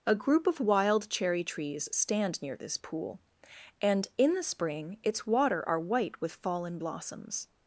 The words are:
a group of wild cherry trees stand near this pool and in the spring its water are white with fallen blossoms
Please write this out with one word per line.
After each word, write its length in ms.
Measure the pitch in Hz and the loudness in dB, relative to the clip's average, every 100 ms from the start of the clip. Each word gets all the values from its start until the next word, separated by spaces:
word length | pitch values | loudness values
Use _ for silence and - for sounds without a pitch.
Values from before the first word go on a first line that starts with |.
| - | 2
a 80 | |
group 320 | 214 269 311 320 | 2 4 4 4
of 120 | 330 | 2
wild 500 | 208 196 202 214 208 | 4 4 4 2 0
cherry 340 | - 180 175 | -2 0 0
trees 440 | 170 - 147 147 - | -2 -4 -4 -4 -4
stand 500 | - - 208 196 - | -2 0 0 0 -2
near 160 | 139 123 | -6 -8
this 200 | 156 - | -6 -8
pool 440 | - 160 143 101 _ _ - - - _ | -6 -6 -6 -10 _ _ -20 -20 -20 _
and 260 | 202 196 190 - | 2 2 0 4
in 180 | 277 | 4
the 80 | 370 | 4
spring 560 | - - 165 151 156 208 | -2 -4 -4 -4 -8 -2
its 240 | 220 226 - | -2 -2 0
water 400 | 233 277 175 - | 2 2 0 0
are 100 | 165 | -2
white 420 | 170 247 185 - | 0 0 0 -2
with 120 | 160 | -6
fallen 460 | - 190 175 175 170 | -4 -4 -2 -4 -6
blossoms 720 | 160 165 - - - - - _ | -6 -6 -10 -12 -8 -8 -10 _